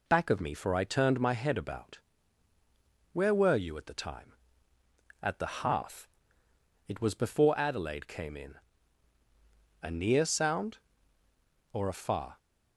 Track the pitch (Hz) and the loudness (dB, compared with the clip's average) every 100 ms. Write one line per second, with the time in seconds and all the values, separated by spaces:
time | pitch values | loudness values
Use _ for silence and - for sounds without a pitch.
0 | _ 165 - 101 76 73 98 92 95 - | _ 2 4 0 0 -4 0 0 2 2
1 | 135 131 123 123 143 110 76 64 - - | 4 4 0 0 -2 -2 -4 -10 -12 -20
2 | _ _ _ _ _ _ _ _ _ _ | _ _ _ _ _ _ _ _ _ _
3 | _ 170 196 202 190 123 87 78 - - | _ 0 2 6 6 4 0 -8 -10 -10
4 | - 62 62 _ _ _ _ _ _ _ | -10 -10 -16 _ _ _ _ _ _ _
5 | _ - 104 - - - - 82 - - | _ -6 -6 -4 -8 -2 0 0 -2 -16
6 | - _ _ _ _ _ _ _ - 101 | -20 _ _ _ _ _ _ _ -12 -2
7 | 113 - 117 - 151 143 147 123 80 73 | -2 0 -2 4 4 4 -2 -2 -4 -6
8 | - - 78 73 67 - _ _ _ _ | -10 -8 -8 -10 -14 -18 _ _ _ _
9 | _ _ _ _ _ _ _ _ 82 85 | _ _ _ _ _ _ _ _ -8 -2
10 | 98 131 160 - 156 170 214 - _ _ | 2 2 2 0 0 0 -4 -10 _ _
11 | _ _ _ _ _ _ _ 107 98 90 | _ _ _ _ _ _ _ -4 -4 -4
12 | - 95 65 - _ _ _ | -2 -2 -2 -16 _ _ _